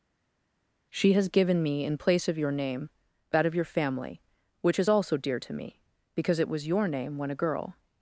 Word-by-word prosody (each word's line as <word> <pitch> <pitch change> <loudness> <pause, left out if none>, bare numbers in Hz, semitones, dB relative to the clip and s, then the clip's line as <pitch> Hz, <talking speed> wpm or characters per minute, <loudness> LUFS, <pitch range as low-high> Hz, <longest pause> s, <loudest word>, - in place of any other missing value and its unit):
She 195 -2 +5
has 195 -1 +3
given 185 -2 +4
me 145 -2 -1
in 150 - -2
place 180 +4 +2
of 175 - +1
your 150 -2 -1
name 140 +1 -4 0.4
that 160 0 +4
of 165 - 0
your 170 -1 +1
family, 140 -6 -3 0.4
which 175 +2 +2
is 190 - +3
also 190 -8 +3
dear 130 -3 -2
to - - -10
me, 75 - -10 0.3
because 165 0 +1
it 160 - +2
was 155 -1 -4
your 195 +5 +1
name 145 -1 -5
when 140 0 -4
a 140 - -4
girl. 165 +3 -3
160 Hz, 200 wpm, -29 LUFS, 145-180 Hz, 0.4 s, She